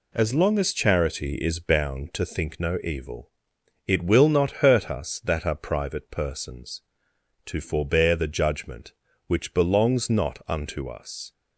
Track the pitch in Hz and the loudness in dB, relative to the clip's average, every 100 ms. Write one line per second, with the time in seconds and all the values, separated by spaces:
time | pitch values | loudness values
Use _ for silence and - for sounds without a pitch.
0 | _ - 110 135 196 214 190 - 107 90 | _ -2 0 4 2 2 0 0 2 4
1 | 82 - 71 73 85 82 - 78 73 67 | 2 0 -6 -2 -2 -4 2 2 2 -6
2 | 71 - 92 - 78 - 85 90 85 71 | -8 -6 -4 -4 -6 -4 -4 -2 -4 -8
3 | 62 60 - _ _ _ _ _ - 92 | -8 -12 -14 _ _ _ _ _ -2 -2
4 | 87 110 151 147 139 - 139 117 - 65 | 4 6 6 4 0 4 6 6 2 -10
5 | 69 - - 80 90 76 - 76 69 73 | -8 -6 -2 -2 -2 -4 -2 -2 -2 -6
6 | _ - 73 65 - 62 62 - _ _ | _ -4 -4 -6 -12 -12 -16 -18 _ _
7 | _ _ _ _ - 82 - 76 71 82 | _ _ _ _ -6 -6 -2 -2 2 4
8 | 82 85 80 78 78 76 - 58 - _ | 4 2 -2 0 0 -2 -10 -16 -18 _
9 | _ _ _ 87 - - 87 101 117 127 | _ _ _ -2 0 0 4 4 4 0
10 | - 110 76 - - 80 76 - 64 57 | 0 0 0 -4 -6 -6 -4 -8 -8 -10
11 | - - - _ _ | -14 -16 -16 _ _